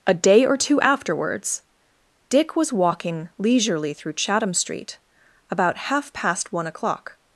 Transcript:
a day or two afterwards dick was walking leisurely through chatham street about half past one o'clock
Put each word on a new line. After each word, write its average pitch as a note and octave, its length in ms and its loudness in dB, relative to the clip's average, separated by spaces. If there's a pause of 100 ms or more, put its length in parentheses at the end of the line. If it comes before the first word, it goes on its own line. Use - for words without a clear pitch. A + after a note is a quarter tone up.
a F#3+ 60 4
day G3 320 6
or C4+ 120 2
two - 240 2
afterwards F3+ 800 -2 (680)
dick D#4 260 2
was D#4+ 180 0
walking E3+ 640 -2
leisurely G3 560 0
through D#3 200 -10
chatham G#3 400 -2
street - 460 -6 (500)
about F3 280 0
half - 360 -4
past - 380 -4
one E3+ 140 -4
o'clock - 520 -6 (180)